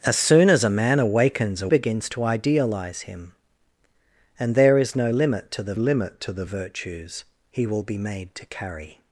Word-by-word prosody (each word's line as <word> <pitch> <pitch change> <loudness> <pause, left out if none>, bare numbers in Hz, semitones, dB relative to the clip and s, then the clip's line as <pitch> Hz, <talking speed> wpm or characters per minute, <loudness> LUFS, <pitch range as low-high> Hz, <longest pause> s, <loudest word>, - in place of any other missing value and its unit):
As - - +2
soon 165 +5 +7
as 160 -10 +5
a 115 - +3
man 115 +7 +1
awakens 115 -4 0
a 95 - -5
begins 110 -3 0
to 120 - -6
idealize 115 - -2
him 90 -1 -16 1.1
and 120 -1 -3
there 135 +1 +6
is 135 -1 -1
no 120 -2 0
limit 130 +3 -1
to 105 - -7
the 100 0 -7
limit 115 -4 -2
to 100 - -8
the 95 0 -8
virtues 90 -2 -10 0.3
he 125 -2 -3
will 105 -1 -4
be 110 -3 -8
made 95 -3 -9
to - - -13
carry. 80 -5 -12
110 Hz, 185 wpm, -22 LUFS, 95-125 Hz, 1.1 s, soon